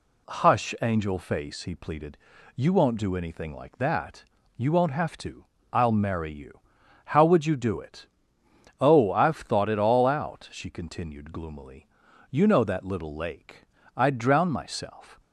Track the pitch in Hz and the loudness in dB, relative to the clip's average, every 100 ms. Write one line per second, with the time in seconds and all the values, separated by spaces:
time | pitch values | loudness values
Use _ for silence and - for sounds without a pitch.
0 | _ _ - - 175 123 - - 117 110 | _ _ -14 2 4 4 -2 -4 0 0
1 | 101 92 - 95 78 - - 82 - 78 | 0 -4 -4 -6 -6 -12 -12 -10 -8 -8
2 | 73 - _ - - - 143 190 139 113 | -10 -16 _ -20 -16 -2 0 2 2 0
3 | 101 90 85 82 80 65 65 - 135 123 | -2 -2 -6 -8 -10 -10 -16 -6 -2 -2
4 | - - _ _ _ - 127 175 175 135 | -6 -18 _ _ _ -6 0 2 0 -2
5 | 165 - - - _ _ _ 113 123 107 | -6 -6 -14 -14 _ _ _ 0 2 2
6 | 101 90 80 73 67 - _ _ _ _ | 0 -2 -6 -10 -16 -20 _ _ _ _
7 | - 147 160 175 151 143 120 87 - - | 0 4 6 6 4 0 0 -2 -8 -20
8 | - _ _ _ _ _ - _ 131 160 | -20 _ _ _ _ _ -20 _ 6 6
9 | 101 95 147 156 - 107 101 104 104 123 | 6 2 2 0 -2 0 0 0 2 4
10 | 127 147 107 - - - 82 - 82 - | 2 0 -6 -12 -18 -14 -12 -10 -12 -10
11 | 82 73 73 90 80 73 65 67 _ _ | -10 -12 -14 -12 -10 -12 -16 -20 _ _
12 | _ _ _ 131 214 175 101 92 92 95 | _ _ _ 2 4 4 2 -2 -4 -6
13 | 78 76 82 69 - - _ _ _ - | -6 -6 -8 -8 -20 -20 _ _ _ 0
14 | 135 127 117 143 180 107 - - 90 - | 0 2 2 2 2 -2 -6 -12 -12 -16
15 | - - _ | -20 -20 _